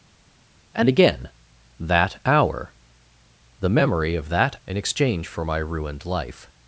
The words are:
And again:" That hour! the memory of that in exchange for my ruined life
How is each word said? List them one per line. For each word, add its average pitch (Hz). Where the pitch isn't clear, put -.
And 117
again:" 135
That 85
hour! 120
the 92
memory 90
of 76
that 95
in 95
exchange 101
for -
my 80
ruined 78
life 78